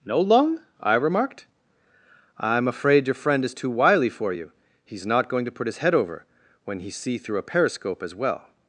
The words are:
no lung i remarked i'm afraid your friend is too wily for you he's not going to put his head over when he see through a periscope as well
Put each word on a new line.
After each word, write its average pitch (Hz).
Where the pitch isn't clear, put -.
no 110
lung 262
i 107
remarked 180
i'm 117
afraid 143
your 131
friend 135
is 123
too -
wily 131
for 101
you 82
he's 95
not 120
going 123
to 120
put 117
his 110
head 170
over 87
when 101
he 95
see 123
through 104
a 92
periscope 131
as 87
well 107